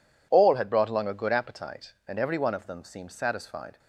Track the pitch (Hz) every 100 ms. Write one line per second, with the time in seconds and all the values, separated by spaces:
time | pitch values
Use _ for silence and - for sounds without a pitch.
0 | _ _ _ 170 202 131 104 110 107 110
1 | 101 101 107 120 - - 76 - - _
2 | - 101 135 160 131 98 - 87 - 101
3 | 90 - 123 107 - 82 62 _